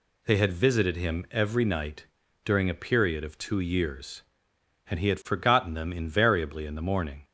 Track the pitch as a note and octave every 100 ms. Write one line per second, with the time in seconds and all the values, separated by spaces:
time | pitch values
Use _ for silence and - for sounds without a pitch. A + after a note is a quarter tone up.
0 | _ _ - G#2 G2+ F2 B2+ A#2 F#2 E2+
1 | E2+ E2 - A#2 G#2+ A#2+ A2+ E2 D2+ D2+
2 | - _ _ _ - G2+ F#2 E2+ - B2
3 | G2 D#2 D#2 - - G2+ F2 F#2 D#2+ C2+
4 | - - _ _ _ _ _ _ - F#2
5 | G2+ F#2 - F#2+ A#2+ B2+ F2 D#2+ E2 F2
6 | E2 G2 A#2 F#2+ D2+ D#2 D2+ D#2 F2 F#2+
7 | D#2 C#2+ -